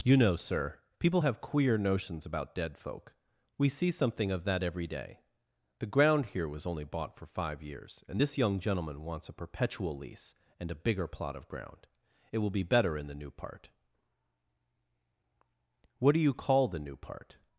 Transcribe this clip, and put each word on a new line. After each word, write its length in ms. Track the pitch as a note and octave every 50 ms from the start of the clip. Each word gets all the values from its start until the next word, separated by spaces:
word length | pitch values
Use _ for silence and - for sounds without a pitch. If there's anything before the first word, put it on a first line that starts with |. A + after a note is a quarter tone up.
| -
"You 140 | B2 C3+
know, 180 | C3+ A#2+ G2+ F2
sir, 440 | E2 - - F#2+ D#2 C#2+ C#2+ - - _ _ _
people 240 | _ - F3 E3+ F3+
have 220 | D3+ C#3+ A2 -
queer 360 | - - - D3 C#3 B2+ A2+
notions 480 | G#2+ G2 G2 F#2+ F#2 - - E2+ D#2 -
about 300 | D#2 D#2+ D#2 C#2+ - _
dead 240 | F2+ E2 D#2+ C#2+ -
folk. 360 | - D2+ G1+ G1+ _ - _ _ _ _ _ _ _ _ _
We 120 | - C#3 C#3
see 220 | - - F3+ F3+
something 400 | D#3+ - D3 A#2 - - G#2+ F#2+
of 140 | F#2+ F2 E2+
that 180 | G2+ F#2+ F2+
every 240 | F2+ F2 E2 F2+ E2+
day. 340 | D#2 D#2+ C#2 G#1+ G1+ - _ _ _ _ _ _ _ _ _ _ _ _ _
The 80 | A2+
ground 400 | G#2 G#2 C3+ C#3+ D#3 D#3 D3 C3
here 200 | - - F#2+ E2
was 180 | D2+ D2 D2+ -
only 200 | F2 E2+ D#2 D2
bought 320 | D2 - E2 D#2 - _
for 100 | - D#2+
five 340 | - _ - F2 D#2 D2+ C#2
years, 440 | D2+ D2 C#2+ A#1 G1+ - - - _
and 140 | - E2+ G2+
this 180 | C#3+ C#3+ -
young 220 | C#3 B2 G#2 G2 F#2
gentleman 440 | - G#2 G2 F#2 E2 D#2 C#2+ D2
wants 240 | D#2 E2 E2 D#2 - -
a 100 | D#2 -
perpetual 580 | F2 - - - B2+ A#2 - - G2 E2 D2
lease 380 | C#2 C#2+ A1+ - - - - - _ _ _ _ _
and 120 | F2 E2
a 120 | E2 D2
bigger 240 | _ A#2+ G#2+ F#2 E2+
plot 280 | D#2+ - - F2 C#2+ C#2
of 140 | C2+ - _
ground; 380 | - C2 G1+ - - _ - _ _ _ _ _ _ _ _ _ -
it 60 | A2+
will 120 | G#2+ G2+
be 120 | F#2+ G2+ F#2
better 340 | F2 A#2 A#2+ G#2+ F2 D#2
in 100 | D2+ D2
the 140 | C#2+ C#2+ D2
new 100 | D2 C#2
part." 400 | - - - - - - - - _ _ _ _ _ _ _ _ _ _ _ _ _ _ _ _ _ _ _ _ _ _ _ _ _ _ _ _ _ _ _ _ _ _ _ _ _ _ _ _ _ _ _ _ _ _
"What 140 | B2+ C#3 D3
do 60 | E3
you 140 | D#3+ D3 B2+
call 340 | - - - C3 C3+ C3+
the 140 | G2+ F2 D#2
new 160 | D2+ C#2+ C#2
part?" 400 | - - - - - - _ - _ _ _ _